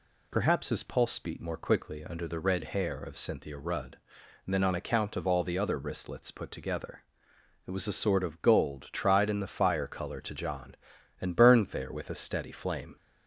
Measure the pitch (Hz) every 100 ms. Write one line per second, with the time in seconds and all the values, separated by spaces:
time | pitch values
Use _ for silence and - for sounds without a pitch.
0 | _ _ _ 113 113 170 - 107 - -
1 | 120 - 82 80 85 82 - 110 - 76
2 | 82 85 82 82 90 92 87 101 87 69
3 | 76 - - 76 - 73 78 85 - -
4 | _ - - - - 95 95 90 - 113
5 | 104 95 87 90 87 90 98 76 71 -
6 | - 71 - - 82 - 95 90 - -
7 | _ _ _ _ _ _ - 92 107 98
8 | 107 95 85 - 117 107 76 69 - -
9 | 98 98 104 101 95 - 92 82 71 -
10 | 73 71 - 76 85 71 65 - - -
11 | _ _ 92 87 120 120 98 69 67 71
12 | - - - 85 71 - 92 78 73 -
13 | _ _